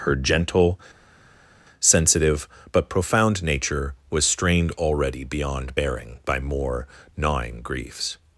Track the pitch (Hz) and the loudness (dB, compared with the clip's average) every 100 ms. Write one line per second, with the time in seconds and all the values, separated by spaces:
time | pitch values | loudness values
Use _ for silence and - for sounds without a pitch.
0 | - 69 67 80 85 95 87 90 - - | 0 0 2 2 2 4 4 2 -12 -20
1 | _ _ - - _ _ - _ - 85 | _ _ -20 -20 _ _ -20 _ 4 6
2 | 80 82 78 73 - - - 90 80 98 | 4 4 4 2 -4 -18 0 0 0 -2
3 | 87 113 110 98 82 69 - 73 67 - | 2 2 4 2 -2 -2 -2 -4 -6 -10
4 | _ 80 73 - 90 87 82 - 80 73 | _ -2 0 0 2 2 2 0 0 0
5 | 69 65 65 73 71 67 65 65 71 58 | 0 -4 -6 -4 -4 -4 -4 -4 -2 -4
6 | 57 60 - 67 67 69 67 62 62 - | -10 -10 -4 -4 -4 -4 -4 -4 -8 -18
7 | - - 76 69 58 58 60 65 62 - | -16 -4 -2 -2 -4 -10 -8 -8 -8 -10
8 | - - _ | -10 -10 _